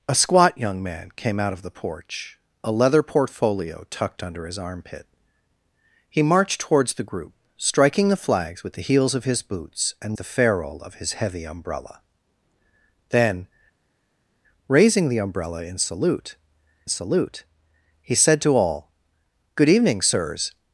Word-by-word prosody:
A 140 - 0
squat 180 +3 +6
young 100 -6 -5
man 90 +1 -10
came 105 -4 -3
out 100 -1 -2
of 90 - -13
the 90 -2 -12
porch, - - -10 0.2
a 110 - -3
leather 130 +7 +4
portfolio 105 - -2
tucked - - -6
under 85 -2 -10
his 90 +4 -9
armpit. 90 -2 -12 1.0
He 155 - +1
marched 185 +5 +3
towards 140 -7 +2
the - - -7
group, - - -11 0.2
striking 145 +9 +3
the 195 - +2
flags 85 - -3
with - - -10
the - - -11
heels 135 -1 +2
of 130 - -3
his 125 -3 -1
boots 90 -7 -4
and 105 +1 -7
the - - -12
ferrule - - 0
of - - -16
his 80 - -4
heavy 90 -6 -6
umbrella. 80 +1 -11 1.1
Then, 105 -7 +1 1.2
raising 195 +4 +6
the 120 -3 -1
umbrella 85 -5 -6
in 90 +2 -13
salute - - -2 0.5
salute, - - -2 0.6
he 125 - -3
said 155 +3 +7
to 145 -3 +4
all: 125 - 0 0.6
Good 150 0 +5
evening, 225 +6 +5
sirs. 400 0 +1
115 Hz, 150 wpm, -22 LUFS, 90-150 Hz, 1.2 s, said